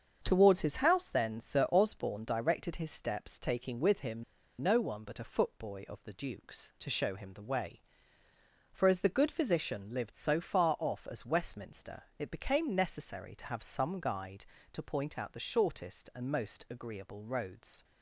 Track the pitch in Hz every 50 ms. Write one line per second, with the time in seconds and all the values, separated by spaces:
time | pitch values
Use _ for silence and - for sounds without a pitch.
0 | _ _ _ _ - - 190 180 196 196 185 180 - 151 - - 269 320 359 359
1 | - - - 127 113 113 - 110 - - - 139 135 - - 185 214 208 - -
2 | - 113 104 104 113 113 117 113 120 151 - - - 175 160 - 165 156 - -
3 | - 117 104 - - - - - - 156 123 123 - - 120 117 143 196 202 -
4 | - 123 113 113 117 _ _ _ _ _ _ - 135 175 220 247 208 139 107 107
5 | 107 - - - 113 - - - 208 - _ _ 117 107 98 98 - - 104 -
6 | _ 107 101 - 143 135 101 - _ - - - - - _ _ - 139 - -
7 | 143 107 95 98 104 95 92 101 104 113 135 123 101 85 - - _ _ _ _
8 | _ _ _ _ _ _ _ _ _ _ _ _ _ _ _ - 190 190 190 -
9 | - 185 - - 285 302 - - 311 226 180 156 - - 120 101 98 104 117 127
10 | 117 - - - - 156 147 165 - - - 190 170 160 151 - 165 139 - -
11 | - - - - - 120 151 170 - - - 101 98 - - - - 95 87 -
12 | - _ _ _ 151 - - - - - 269 311 330 294 190 185 185 - - -
13 | - - - 92 92 95 98 - - - 123 117 - - - - 131 151 196 185
14 | - 131 101 95 95 95 95 98 - - - - - - - - 151 - - 143
15 | 139 151 - - 107 - - 117 - - - 233 208 170 - - - 90 - -
16 | - - _ 123 123 131 151 135 110 - - - - _ 123 120 - 117 110 95
17 | 95 - 101 104 107 110 131 127 107 92 92 104 - - - - - _ _ _